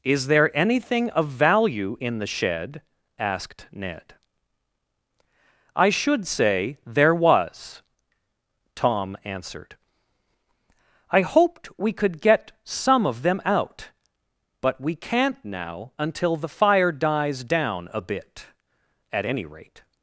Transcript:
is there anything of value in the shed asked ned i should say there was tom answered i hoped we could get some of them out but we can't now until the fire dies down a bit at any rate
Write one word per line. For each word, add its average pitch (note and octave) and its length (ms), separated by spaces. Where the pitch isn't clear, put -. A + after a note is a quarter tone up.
is C3+ 240
there D3+ 300
anything A#3 540
of D#3 160
value C#3 720
in A#2+ 200
the G#2 80
shed F2 560
asked - 540
ned F#2 420
i F#3 140
should B3 360
say G#2 600
there C#3+ 300
was C#3+ 680
tom G2+ 480
answered F#2+ 500
i F#3 120
hoped - 540
we A3 140
could F3+ 300
get - 320
some B3+ 420
of B2 180
them F3+ 200
out - 460
but C3 180
we D#3 160
can't C4 480
now F2+ 560
until E3 380
the D3+ 180
fire F#3+ 380
dies D3 500
down A#2 500
a A2 80
bit - 460
at G2+ 140
any A#2 200
rate D#2 380